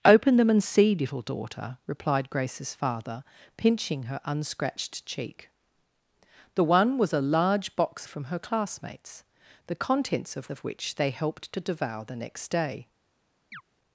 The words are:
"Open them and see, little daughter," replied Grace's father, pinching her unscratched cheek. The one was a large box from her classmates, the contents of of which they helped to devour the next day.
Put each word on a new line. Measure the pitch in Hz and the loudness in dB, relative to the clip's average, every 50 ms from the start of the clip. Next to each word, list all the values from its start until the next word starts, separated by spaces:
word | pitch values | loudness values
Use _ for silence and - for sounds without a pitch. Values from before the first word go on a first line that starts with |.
| _ | _
"Open | 196 214 220 - 277 254 | 10 10 10 8 6 6
them | 240 233 220 | 6 6 6
and | 220 214 - | 6 4 4
see, | - - - 208 214 202 | 4 4 6 6 6 4
little | 165 143 127 143 131 | 0 -2 -4 -4 -8
daughter," | 117 - 127 - 113 113 - 117 107 113 127 _ _ | -6 -6 -6 -6 -6 -8 -10 -10 -10 -10 -10 _ _
replied | - 147 _ - 156 143 135 131 - | -10 -10 _ -2 0 0 0 0 -2
Grace's | - 139 131 127 - - 143 - - | -4 -4 -4 -4 -6 -10 -12 -12 -8
father, | _ 147 131 120 113 113 120 113 123 - _ _ - - _ _ | _ -2 -2 -2 -4 -8 -10 -10 -10 -12 _ _ -20 -20 _ _
pinching | - - 226 233 220 - - 160 135 123 | 2 2 2 2 2 -2 -6 -6 -6 -4
her | 117 135 139 _ | -6 -8 -6 _
unscratched | 147 147 151 151 - - - 147 131 - - - - - - _ | -4 -4 -4 -4 -6 -6 -4 -4 -4 -4 -6 -12 -10 -12 -14 _
cheek. | - - - 123 - - - - _ _ _ _ _ _ _ _ _ _ _ _ _ _ _ _ _ _ - - _ _ | -10 -8 -8 -8 -10 -10 -18 -20 _ _ _ _ _ _ _ _ _ _ _ _ _ _ _ _ _ _ -20 -20 _ _
The | - 175 | 0 4
one | 151 170 180 208 247 269 | 6 6 6 6 4 2
was | 262 214 160 - | 0 0 2 2
a | 147 | 0
large | 135 139 151 160 170 185 202 208 190 - _ | 0 2 2 2 4 2 2 0 -2 -4 _
box | - 170 - - - - | -2 -2 -2 -2 -16 -16
from | - - 151 139 | -12 -10 -10 -8
her | 127 180 165 | -6 -8 -8
classmates, | - - 226 220 208 185 - - - 113 113 - _ - - - _ _ _ _ _ - - _ _ | -6 -4 -4 -4 -2 -4 -8 -12 -12 -14 -14 -14 _ -20 -20 -20 _ _ _ _ _ -20 -20 _ _
the | - 170 | -10 -6
contents | _ - - 262 285 262 - - 123 - - - | _ 0 0 0 0 2 0 -2 -2 -2 -6 -10
of | 139 127 - | -12 -10 -10
of | 143 - | -12 -8
which | - 113 - - - - - | -8 -8 -8 -8 -10 -10 -2
they | - 147 139 | -2 -2 -2
helped | 123 - 160 151 - - - - | 0 -2 -4 -4 -4 -6 -16 -10
to | - 185 | -10 -6
devour | 170 - 170 - 143 117 113 110 110 | -4 -4 -4 -4 -4 -6 -6 -8 -10
the | - 127 | -10 -10
next | 117 113 - _ - - - | -10 -10 -10 _ -12 -6 -2
day. | - 170 160 139 117 120 120 _ _ _ _ _ _ _ _ _ _ _ _ _ - - _ _ _ _ _ _ | -2 -2 0 -2 -6 -10 -14 _ _ _ _ _ _ _ _ _ _ _ _ _ -20 -20 _ _ _ _ _ _